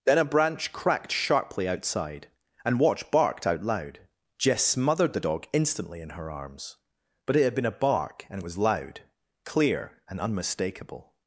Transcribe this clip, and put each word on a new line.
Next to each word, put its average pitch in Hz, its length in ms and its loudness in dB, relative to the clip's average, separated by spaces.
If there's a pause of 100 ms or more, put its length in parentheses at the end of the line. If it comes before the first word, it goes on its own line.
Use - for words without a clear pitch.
Then 139 120 6
a 160 80 4
branch 151 460 0
cracked - 400 -2
sharply - 560 0
outside, 87 600 -4 (380)
and 120 140 2
Watch 135 320 2
barked 147 340 2
out 85 180 0
loud. 95 360 -4 (380)
Jess - 260 2
smothered 151 500 2
the - 60 -2
dog 80 360 -2
instantly 85 480 -2
in 78 100 -12
her 80 200 -8
arms. 69 460 -12 (500)
But 139 100 2
it 151 60 6
had 120 120 2
been 123 100 0
a 110 60 2
bark 107 580 -2
and 98 120 -8
it 85 40 -8
was 85 140 -8
loud, 95 440 -2 (420)
clear, 113 640 0
and 95 120 -8
unmistakable. 95 960 -6 (120)